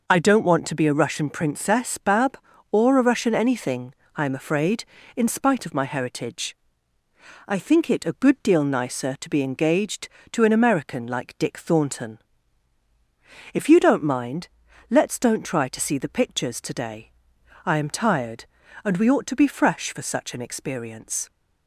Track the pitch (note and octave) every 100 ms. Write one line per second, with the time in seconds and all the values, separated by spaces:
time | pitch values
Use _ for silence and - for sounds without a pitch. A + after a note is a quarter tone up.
0 | _ F3+ G3+ G#3+ F3+ E3 - D#3 D#3 C#3+
1 | C#3+ - D3 - D#3+ C#3+ - A#3 A#3+ -
2 | - G#3 C4 - _ _ _ G#3 A#3+ C4+
3 | B3 A#3 A#3 A3 A3+ A#3+ D3 B2 B2 _
4 | _ - C#3+ C3 - D3+ D#3+ A3+ - -
5 | - - A#3 - C#4 C4 E3 C#3 C3+ C#3+
6 | B2+ - A#2+ - - - _ _ _ _
7 | _ _ - - - G3 - E4 D#4 F3
8 | E3 - C4+ C#4 - E3 C#3+ C3 B2 -
9 | C#3 B2+ E3+ D#3 C3+ B2+ D#3 F3 G#3 -
10 | - - - - A3 A3 A#3+ F#3 - C3
11 | A#2 B2 - - D3+ - - E3 C#3+ -
12 | A#2 A2 _ _ _ _ _ _ _ _
13 | _ _ _ - - - - E4+ F4 G3+
14 | D3+ B2+ A#2+ D3+ - _ _ - _ A3+
15 | - - A#3+ A3 - E3 C3 - - C#3
16 | D3+ - - - C3+ - - D3 A#2 A2
17 | - _ _ _ _ - - D#3 D3 -
18 | A3+ D#3 A#2 A#2 - _ _ - G#3+ F3+
19 | A3 C4+ - B3 C#4+ - B3 D#3+ - -
20 | - B2+ - B2 A#2+ - D#3 C3 A#2 A2
21 | - - - _ _ _